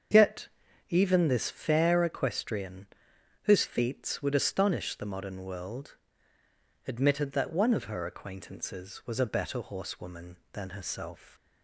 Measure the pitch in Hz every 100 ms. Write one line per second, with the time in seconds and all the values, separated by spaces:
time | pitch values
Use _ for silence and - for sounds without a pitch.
0 | _ 214 208 - - _ _ _ _ 175
1 | 190 180 165 123 - - - 156 165 175
2 | 170 - 127 - - 107 95 92 - -
3 | _ _ _ _ - 208 - - 120 -
4 | - - 139 139 - - 202 127 - -
5 | 110 95 98 95 92 90 90 123 143 -
6 | _ _ _ _ _ _ _ _ - 120
7 | 143 139 143 139 127 160 233 180 - 101
8 | 87 - 98 95 - 95 - 92 95 -
9 | - 117 117 107 87 123 - 95 - -
10 | 90 87 87 87 _ - 95 95 - -
11 | 85 85 - - _ _